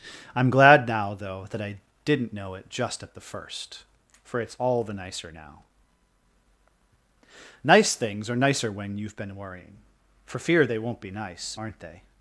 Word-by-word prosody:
I'm 125 Hz, +1 st, +3 dB
glad 135 Hz, 0 st, +9 dB
now, 105 Hz, -3 st, -3 dB
though, 95 Hz, -1 st, -11 dB
that 115 Hz, -, -7 dB
I 100 Hz, -1 st, -9 dB, 0.3 s
didn't 135 Hz, -7 st, 0 dB
know 100 Hz, -2 st, -11 dB
it 95 Hz, -, -18 dB
just -, -, -5 dB
at -, -, -19 dB
the -, -, -20 dB
first, -, -, -12 dB, 0.4 s
for -, -, -5 dB
it's -, -, -10 dB
all 125 Hz, -1 st, 0 dB
the 110 Hz, -1 st, -11 dB
nicer 95 Hz, -3 st, -10 dB
now. 75 Hz, -3 st, -21 dB, 2.0 s
Nice 210 Hz, -1 st, +7 dB
things 110 Hz, -1 st, -6 dB
are 120 Hz, -, -3 dB
nicer 135 Hz, -2 st, +1 dB
when 100 Hz, 0 st, -9 dB
you've 105 Hz, 0 st, -10 dB
been 100 Hz, -3 st, -11 dB
worrying 95 Hz, 0 st, -16 dB, 0.5 s
for -, -, -9 dB
fear 165 Hz, -3 st, +4 dB
they 120 Hz, -3 st, -4 dB
won't 120 Hz, +1 st, -8 dB
be 100 Hz, -, -13 dB
nice, 100 Hz, -2 st, -9 dB
aren't 110 Hz, -2 st, -12 dB
they?" -, -, -19 dB
105 Hz, 170 wpm, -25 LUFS, 100-125 Hz, 2.0 s, glad